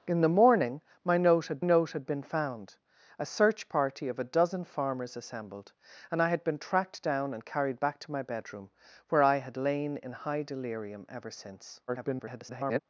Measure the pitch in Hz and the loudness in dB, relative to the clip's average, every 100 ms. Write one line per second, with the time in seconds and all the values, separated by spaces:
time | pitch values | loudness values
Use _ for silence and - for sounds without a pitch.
0 | - 170 160 180 240 226 123 143 _ _ | 0 2 4 6 6 6 2 -4 _ _
1 | 180 175 175 170 - 147 175 170 165 156 | 0 4 6 4 2 -4 4 4 4 -6
2 | 131 143 139 160 143 117 95 _ _ _ | -6 -6 -4 -4 -2 -6 -14 _ _ _
3 | _ - 151 - 214 214 - 160 139 - | _ -10 -8 4 4 4 -2 0 0 -2
4 | 135 123 - 165 175 180 170 - 135 127 | -6 -4 0 4 4 2 -6 -4 -2 -2
5 | 123 120 - 117 104 101 - _ _ - | -6 -10 -10 -12 -10 -12 -14 _ _ -20
6 | - 165 165 170 165 151 - 190 190 - | -6 0 0 0 -2 -4 0 0 0 -6
7 | 160 139 139 113 - 147 139 123 143 143 | -2 -2 -2 -6 -6 -2 -2 0 -4 -4
8 | - 143 127 113 - 104 98 _ - - | -8 -8 -6 -8 -8 -14 -14 _ -20 -20
9 | _ 156 139 139 127 131 139 143 147 143 | _ 6 6 4 -2 -4 -2 -2 -4 -6
10 | 127 123 151 147 147 135 127 113 104 104 | -10 -8 -6 -4 -4 -6 -6 -6 -8 -12
11 | - 123 113 - 104 98 - - - 123 | -12 -12 -12 -14 -16 -16 -18 -14 -6 -4
12 | 123 131 117 120 - 123 135 - | -4 -6 -8 -12 -14 -6 -2 -2